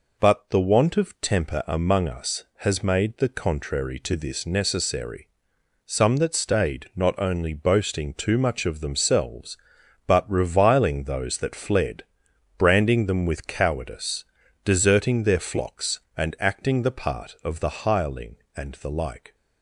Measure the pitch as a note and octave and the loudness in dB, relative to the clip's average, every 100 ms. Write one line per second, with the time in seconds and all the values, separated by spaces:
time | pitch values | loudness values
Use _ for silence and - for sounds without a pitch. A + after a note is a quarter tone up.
0 | _ _ G#2 G#2 _ G2+ F#2 G#2+ D#3+ G#3 | _ _ 4 4 _ 0 4 4 4 0
1 | G3 - - G2 D#2+ D2 - E2 F2 F#2+ | -4 -6 -2 0 0 -6 -4 -2 2 2
2 | E2+ B1 - - - _ G#2 F#2+ G2 F#2 | 2 -4 -8 -8 -10 _ -2 0 0 0
3 | G#2+ - B2+ - - D2+ - C#2+ C2+ C2 | 0 -2 -4 -2 -2 -2 -4 -4 -4 -8
4 | - E2+ D2 B1+ - F#2+ F#2+ F#2 - C2+ | -4 -4 -4 -8 -4 -2 -2 -2 -4 -6
5 | A#1+ G#1+ - _ _ _ _ _ - - | -8 -12 -18 _ _ _ _ _ -10 2
6 | G#2+ C3 D#3+ - - A2 E2+ C2 - - | 2 4 0 -2 -2 0 0 -4 -10 0
7 | F#2 - G2 F2 E2 D2 F2+ G2+ - - | 0 0 -2 -2 -4 -2 2 2 0 -6
8 | D2 - - A#2 C3 - F2 D2+ D2+ C#2+ | -8 -6 -2 0 0 -2 -6 -4 -6 -2
9 | - A#2 B1+ A#1 - - _ _ _ _ | 2 2 0 -10 -16 -20 _ _ _ _
10 | - F2+ - F#2 F2+ E2+ G#2 C3+ F#2+ C#2+ | 2 2 4 0 2 4 6 6 2 -2
11 | C#2 C2+ B1+ - - - - G2 D#2 A1 | -4 -6 -6 -6 -6 -8 -2 0 0 -6
12 | - _ _ _ _ _ F2 F#2+ G#2+ A#2+ | -20 _ _ _ _ _ 4 6 4 2
13 | G2 F#2 E2+ D#2 - - F2+ C#2 B1 - | 2 0 0 -2 -6 0 0 0 -10 -10
14 | - - - _ _ _ - F#2 G2+ G2+ | -8 -10 -12 _ _ _ 0 4 6 4
15 | C3 A#2+ G#2+ F2+ - A2 - _ - - | 4 0 2 0 0 -6 -8 _ -8 -8
16 | _ - D#2+ - G2 - C3+ C3 B2 - | _ -4 -4 -2 -4 -2 -2 0 -2 -4
17 | - C2 - - - E2 D#2 - G#2+ G#2 | -6 -6 -12 -10 -8 -4 -6 -2 0 0
18 | D#2 B1+ A#1 - _ - C#2+ C2 D2 D2+ | 0 -6 -14 -18 _ -12 -12 -10 -8 -4
19 | D#2+ A#1 - _ _ _ | -6 -8 -20 _ _ _